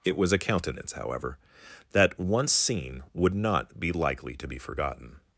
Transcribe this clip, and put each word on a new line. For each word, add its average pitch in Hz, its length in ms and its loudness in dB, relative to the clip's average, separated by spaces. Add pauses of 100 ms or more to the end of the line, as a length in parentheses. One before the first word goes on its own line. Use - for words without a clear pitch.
It 87 140 0
was 92 160 4
a 98 40 4
countenance, 85 560 -2
however, 64 440 -6 (540)
that 95 280 4
once 110 340 2
seen 65 520 -2 (100)
would 92 200 4
not 101 460 0
be 85 120 -2
likely 69 440 -2
to - 120 -10
be 65 120 -8
forgotten. 65 640 -6 (160)